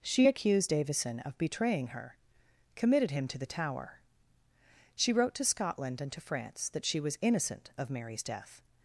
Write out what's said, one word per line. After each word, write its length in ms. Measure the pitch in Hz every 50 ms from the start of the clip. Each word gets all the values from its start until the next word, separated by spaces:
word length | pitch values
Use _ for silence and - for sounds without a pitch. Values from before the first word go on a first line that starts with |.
She 260 | - - - - 254
accused 460 | 269 269 - - 214 202 196 180 -
Davison 500 | 156 151 147 139 147 - - 123 117 117
of 180 | - 143 -
betraying 500 | _ 165 156 - - 226 240 220 147 127
her, 300 | 117 - 120 113 123 - _ _ _ _ _ _ _ _ _ _ _ _
committed 360 | - - 240 269 294 254 196
him 160 | 139 143 135 127
to 100 | - 131
the 80 | 135
Tower. 540 | - - - 165 147 127 127 131 - - - _ _ _ _ _ _ _ _ _ _ _ _ _ _ - - _ _ _
She 180 | - - -
wrote 220 | 233 233 240 254 _
to 80 | - 269
Scotland 560 | - - - 208 170 - - 139 127 127 123
and 120 | 143 139
to 80 | - -
France 480 | - - 156 131 113 107 - - - -
that 140 | - 151 -
she 160 | - - 160
was 180 | 147 151 139 -
innocent 480 | - 233 240 175 - - - - _ - _ -
of 120 | 139 117
Mary's 320 | 135 120 117 113 110 110
death. 400 | - - 113 101 - - - - _ _ _ _